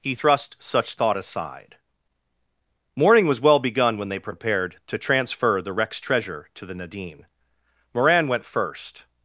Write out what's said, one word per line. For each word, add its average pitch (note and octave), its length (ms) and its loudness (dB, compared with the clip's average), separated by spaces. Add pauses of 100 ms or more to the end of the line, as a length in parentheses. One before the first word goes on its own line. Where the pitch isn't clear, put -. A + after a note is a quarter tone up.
He C3 140 -6
thrust C#3+ 480 2
such - 340 -2
thought A2 240 0
aside. D2+ 600 -10 (1160)
Morning G3 320 6
was C3 140 0
well C#3+ 200 6
begun A#2+ 380 0
when G2+ 120 -4
they G2 80 -4
prepared F#2+ 580 -4 (120)
to - 100 -6
transfer A#2+ 640 0
the F#2+ 100 -8
wreck's A2 280 -4
treasure G#2+ 540 -4
to - 120 -16
the F#2 80 -12
Nadine. F2+ 520 -12 (680)
Moran D3+ 340 2
went A#2+ 160 -2
first. - 600 -6 (200)